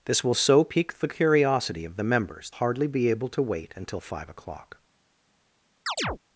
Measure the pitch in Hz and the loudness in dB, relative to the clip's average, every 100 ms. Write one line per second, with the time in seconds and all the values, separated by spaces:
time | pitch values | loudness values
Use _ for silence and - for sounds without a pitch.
0 | - 120 127 120 - 139 160 165 170 - | 0 0 2 2 6 6 6 0 -2 -4
1 | 151 - 160 151 139 131 - 85 82 92 | -6 0 4 6 4 2 -2 -8 -8 -4
2 | 107 120 92 - - - 120 123 147 135 | 2 2 0 -8 -16 -2 -2 0 0 2
3 | 120 110 123 - 127 85 82 - 95 92 | 2 2 -2 -2 0 -2 -6 -12 -8 -8
4 | - 80 80 - - 76 - - _ _ | -6 -10 -8 -14 -14 -14 -16 -20 _ _
5 | _ _ _ _ _ _ _ _ - - | _ _ _ _ _ _ _ _ -10 -6
6 | - - _ | -6 -6 _